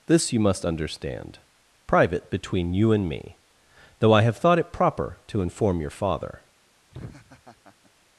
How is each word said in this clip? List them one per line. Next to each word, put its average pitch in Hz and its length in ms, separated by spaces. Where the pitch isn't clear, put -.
This 165 260
you 120 60
must 101 260
understand 71 720
private 107 440
between 90 440
you 110 180
and 101 180
me, 50 300
though 110 140
I 107 80
have 113 160
thought 170 220
it - 120
proper 131 560
to 104 140
inform 90 400
your 71 80
father. - 540